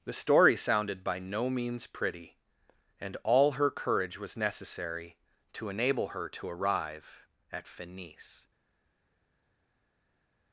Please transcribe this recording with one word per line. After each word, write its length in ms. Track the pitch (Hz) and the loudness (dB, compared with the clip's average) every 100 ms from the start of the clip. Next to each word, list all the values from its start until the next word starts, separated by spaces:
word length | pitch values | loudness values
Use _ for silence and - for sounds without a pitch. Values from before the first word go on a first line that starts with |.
The 100 | - | -6
story 440 | - - 147 175 110 | -6 6 8 8 6
sounded 460 | - 107 104 95 | 2 2 2 -2
by 160 | 92 92 | -2 -2
no 300 | 92 104 127 | -2 -2 0
means 340 | 127 120 120 | -2 -2 -6
pretty, 520 | - - 98 85 85 _ _ _ _ _ _ _ | -8 -2 -2 -2 -14 _ _ _ _ _ _ _
and 180 | 98 92 | -8 -4
all 300 | 110 127 143 | 4 6 6
her 160 | 135 143 | 4 -2
courage 480 | - - 107 92 98 | 0 0 0 0 -6
was 180 | 101 | -8
necessary 840 | 110 107 - 95 - 87 82 85 - _ _ _ | -2 -2 -2 -8 -6 -6 -6 -10 -18 _ _ _
to 160 | - 107 | -8 -6
enable 400 | 98 127 127 98 | 0 0 0 -2
her 180 | 95 82 | -4 -8
to 200 | - 92 | -8 -8
arrive 760 | 87 98 95 78 78 - - - _ _ | -2 0 0 -2 -10 -14 -20 -20 _ _
at 160 | 87 - | -12 -12
finis. 760 | - 87 92 85 - - - - _ _ _ _ _ _ _ _ _ _ _ _ _ _ _ _ _ _ _ _ | -12 -12 -10 -14 -14 -18 -18 -20 _ _ _ _ _ _ _ _ _ _ _ _ _ _ _ _ _ _ _ _